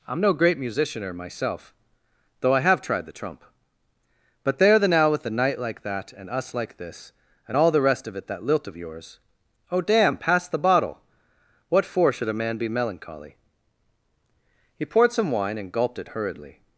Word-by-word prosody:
I'm -, -, -5 dB
no 200 Hz, 0 st, +4 dB
great 170 Hz, 0 st, +3 dB
musicianer 120 Hz, -6 st, -4 dB
myself, 90 Hz, 0 st, -7 dB, 0.7 s
though 130 Hz, -, +3 dB
I 135 Hz, -, +4 dB
have 190 Hz, +1 st, +4 dB
tried -, -, -3 dB
the -, -, -15 dB
trump; -, -, -12 dB, 1.0 s
but 135 Hz, 0 st, -1 dB
there 210 Hz, +3 st, +7 dB
the 200 Hz, -, +3 dB
now 160 Hz, -4 st, +5 dB
with 150 Hz, -, -2 dB
the 115 Hz, -, -4 dB
night 125 Hz, +5 st, 0 dB
like 115 Hz, -3 st, -7 dB
that, 100 Hz, -1 st, -6 dB
and 95 Hz, -1 st, -16 dB
us 130 Hz, 0 st, -6 dB
like 120 Hz, -3 st, -6 dB
this, 85 Hz, -2 st, -14 dB, 0.4 s
and 130 Hz, -, -3 dB
all 160 Hz, +4 st, +5 dB
the 155 Hz, -2 st, +3 dB
rest 135 Hz, -3 st, +1 dB
of 110 Hz, -, -9 dB
it 95 Hz, -, -10 dB
that -, -, -8 dB
lilt 150 Hz, -3 st, 0 dB
of 95 Hz, -4 st, -12 dB
yours 80 Hz, -1 st, -13 dB, 0.5 s
oh, 180 Hz, +1 st, +1 dB
damn! 215 Hz, +2 st, +4 dB
pass 180 Hz, +1 st, +1 dB
the 160 Hz, -, -3 dB
bottle; 180 Hz, +2 st, +2 dB, 0.7 s
what 190 Hz, +4 st, +3 dB
for 175 Hz, -7 st, +2 dB
should 120 Hz, -2 st, -5 dB
a 110 Hz, 0 st, -3 dB
man 115 Hz, 0 st, -3 dB
be 115 Hz, 0 st, -4 dB
melancholy?" 85 Hz, -, -6 dB, 1.4 s
He 155 Hz, -, -6 dB
poured 235 Hz, +7 st, +4 dB
some 225 Hz, -, -1 dB
wine 100 Hz, -1 st, -2 dB
and 100 Hz, -3 st, -9 dB
gulped 120 Hz, +6 st, -2 dB
it -, -, -11 dB
hurriedly. 75 Hz, -1 st, -8 dB
130 Hz, 195 wpm, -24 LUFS, 105-170 Hz, 1.4 s, there